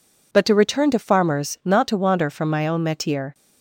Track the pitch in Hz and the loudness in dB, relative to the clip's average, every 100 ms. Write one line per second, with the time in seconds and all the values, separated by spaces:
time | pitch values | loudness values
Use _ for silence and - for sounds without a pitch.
0 | _ _ _ 208 196 208 208 - 294 233 | _ _ _ 0 4 2 2 2 0 0
1 | - 196 170 143 143 - 180 202 262 202 | 0 0 2 -2 -6 -8 0 0 0 -2
2 | 190 185 147 - 156 151 156 165 160 156 | 0 0 -2 -4 -4 -2 -2 -2 -4 -4
3 | - 143 135 _ _ _ | -4 -6 -6 _ _ _